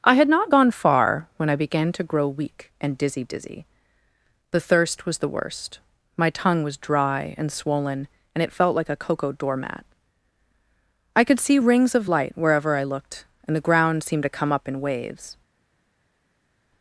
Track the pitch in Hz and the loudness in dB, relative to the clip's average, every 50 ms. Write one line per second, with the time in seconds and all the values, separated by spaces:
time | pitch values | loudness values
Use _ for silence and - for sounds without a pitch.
0 | - - 254 262 302 285 311 339 427 370 285 277 262 247 - - - 160 143 127 | 4 4 4 4 4 4 4 2 4 4 4 6 6 4 2 2 2 4 4 6
1 | 113 - - 151 160 _ _ - 160 151 147 143 156 143 - 160 156 170 175 - | 4 4 2 -2 -6 _ _ -4 -2 -2 0 -2 -2 -2 0 -2 0 -2 -2 -4
2 | 175 160 160 151 143 143 135 147 151 - _ - - _ _ _ - 147 135 127 | -6 -4 -2 -2 -2 -2 -4 -6 -8 -8 _ -18 -20 _ _ _ -6 -6 -4 -2
3 | 147 139 - 135 123 - - - - - - - 160 _ _ _ _ _ _ _ | -4 -4 -4 -6 -10 -8 -10 -12 -12 -12 -16 -16 -18 _ _ _ _ _ _ _
4 | _ _ _ _ _ _ _ _ _ _ - 170 - - 180 170 170 160 - - | _ _ _ _ _ _ _ _ _ _ -4 -4 2 2 2 4 4 0 -4 -8
5 | - 175 156 - - 143 - - - - - - - - - - _ _ _ _ | -6 -8 -4 -4 -4 -4 -4 -6 -6 -6 -10 -12 -14 -16 -18 -20 _ _ _ _
6 | _ _ _ - 165 165 - - - 190 175 165 151 147 143 _ - - 147 143 | _ _ _ 0 0 0 0 0 0 2 2 2 -2 -4 -8 _ -4 0 0 2
7 | 139 139 139 139 143 - - - 156 147 - - - 151 147 143 143 139 135 135 | 2 0 -2 -4 -6 -8 -6 -6 -6 -6 -6 -6 -4 -2 -2 -2 -2 -4 -6 -6
8 | 139 - _ _ _ _ _ 170 165 - - - 180 175 - 160 160 - 147 _ | -8 -12 _ _ _ _ _ -4 -4 -4 0 2 2 2 2 0 -2 -4 -6 _
9 | - - 170 - - 139 139 _ 143 139 135 131 135 - - - - _ _ _ | -2 -4 -2 -2 -2 -6 -6 _ -4 -4 -4 -4 -6 -8 -12 -14 -18 _ _ _
10 | _ _ _ _ _ _ _ _ _ _ _ _ _ _ _ _ _ _ _ _ | _ _ _ _ _ _ _ _ _ _ _ _ _ _ _ _ _ _ _ _
11 | _ _ _ 220 240 - 277 240 - - 285 277 233 240 240 247 254 240 - 240 | _ _ _ 2 4 4 4 2 4 2 2 4 4 4 4 4 4 4 2 0
12 | 214 185 170 151 135 - - 165 165 156 151 147 143 160 147 139 139 139 135 139 | 0 2 0 0 0 -4 -4 -2 2 2 2 2 2 0 -2 -2 -2 -4 -6 -8
13 | _ _ - - - _ _ _ _ - 156 156 - - 165 165 160 160 160 160 | _ _ -20 -20 -20 _ _ _ _ -4 -4 -2 2 2 4 4 4 2 0 -2
14 | - - 165 151 143 139 - - 151 147 147 139 _ - 135 135 139 143 135 120 | -2 -2 -4 -2 -2 -4 -4 -2 -2 -2 -2 -2 _ -6 -8 -6 -4 -4 -4 -6
15 | 120 110 - - - - - _ _ _ _ _ _ _ _ _ _ _ _ _ | -8 -10 -12 -14 -18 -20 -20 _ _ _ _ _ _ _ _ _ _ _ _ _
16 | _ _ _ _ _ _ _ _ _ _ _ _ _ _ _ _ | _ _ _ _ _ _ _ _ _ _ _ _ _ _ _ _